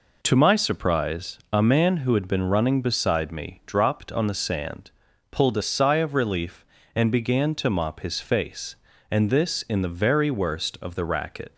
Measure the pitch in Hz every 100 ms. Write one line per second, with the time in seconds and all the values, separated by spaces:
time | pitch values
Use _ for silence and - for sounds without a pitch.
0 | _ _ - 131 160 214 - 90 92 82
1 | 76 85 - - _ 104 110 143 175 180
2 | 127 110 95 95 92 101 123 135 123 113
3 | 101 82 78 78 82 - - 101 113 147
4 | - 117 107 95 - 80 76 - - _
5 | _ _ _ - 135 107 - - 139 151
6 | 160 139 113 92 85 - _ _ _ 113
7 | 113 120 117 127 151 151 127 92 80 -
8 | 87 - - 113 82 - - - _ _
9 | _ 107 107 131 175 - - 104 90 87
10 | 107 147 151 117 87 78 - - 90 87
11 | 85 78 76 - -